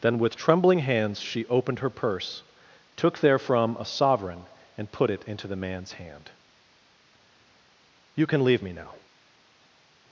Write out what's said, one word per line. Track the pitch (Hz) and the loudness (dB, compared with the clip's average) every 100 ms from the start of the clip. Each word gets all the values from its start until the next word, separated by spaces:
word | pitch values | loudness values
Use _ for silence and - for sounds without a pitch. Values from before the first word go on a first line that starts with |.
Then | 117 120 | 2 2
with | 117 | 0
trembling | - - 165 180 175 | 2 2 4 6 4
hands | 135 117 107 104 | 2 0 0 -4
she | - 117 | -8 -6
opened | 110 123 127 123 | 0 0 0 -4
her | 131 | -6
purse, | - 120 92 - - _ _ - - _ | -4 -4 -4 -8 -12 _ _ -20 -20 _
took | - 170 - | 0 0 4
therefrom | 151 135 - 123 113 113 | 4 4 2 2 2 -2
a | |
sovereign | 107 - 139 123 92 87 90 - _ - | -8 2 4 4 0 -10 -18 -20 _ -12
and | 107 | -12
put | - 120 | 0 0
it | 98 | 0
into | - 104 98 | -8 -12 -8
the | |
man's | 95 95 92 92 | -8 -6 -8 -10
hand.' | - 87 73 76 _ _ _ _ _ _ _ _ _ _ _ _ _ _ _ _ _ _ | -16 -18 -20 -20 _ _ _ _ _ _ _ _ _ _ _ _ _ _ _ _ _ _
You | - 151 | -2 0
can | 151 | 2
leave | 127 120 | 4 2
me | 95 | 0
now.' | 85 80 - _ _ _ _ _ _ _ _ _ _ _ | -12 -16 -20 _ _ _ _ _ _ _ _ _ _ _